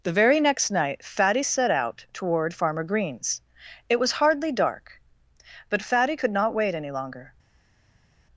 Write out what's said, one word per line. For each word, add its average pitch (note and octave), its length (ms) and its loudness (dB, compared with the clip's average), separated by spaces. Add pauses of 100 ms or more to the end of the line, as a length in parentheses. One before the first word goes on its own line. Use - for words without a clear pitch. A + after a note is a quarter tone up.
The F3 160 0
very B3 200 6
next C#4+ 320 2
night D#3 340 0
Fatty G#3 380 2
set B3 320 0
out B2 400 -2
toward E3+ 420 -2
Farmer D#3+ 300 -2
Green's. F3 560 -4 (480)
It A#3+ 100 2
was A#3+ 140 0
hardly D4+ 400 2
dark. E3+ 500 -2 (720)
But G#3 100 -2
Fatty B3+ 360 0
could B3+ 160 -2
not G#3 220 0
wait G#3 220 0
any D3 160 -8
longer. C3 420 -10 (1040)